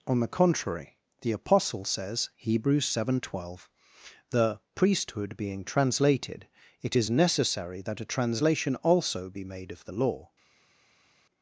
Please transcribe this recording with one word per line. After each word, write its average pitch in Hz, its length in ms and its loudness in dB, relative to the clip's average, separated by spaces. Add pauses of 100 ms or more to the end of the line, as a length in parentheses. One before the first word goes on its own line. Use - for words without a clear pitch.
On 127 120 4
the 117 80 2
contrary, 104 680 0 (240)
the 117 100 -2
Apostle 110 540 2
says 104 500 -6
(Hebrews 117 520 0
seven 123 320 0
twelve): 90 500 -10 (600)
"The 113 280 2 (140)
priesthood 110 640 0
being 98 300 -6
translated 139 840 0 (340)
it - 140 -4
is 110 160 2
necessary 113 720 0
that 107 180 -6
a 110 60 -8
translation 127 680 0
also 160 540 0
be 98 140 -10
made 95 280 -10
of 87 140 -14
the 87 60 -12
Law." 95 380 -2 (1120)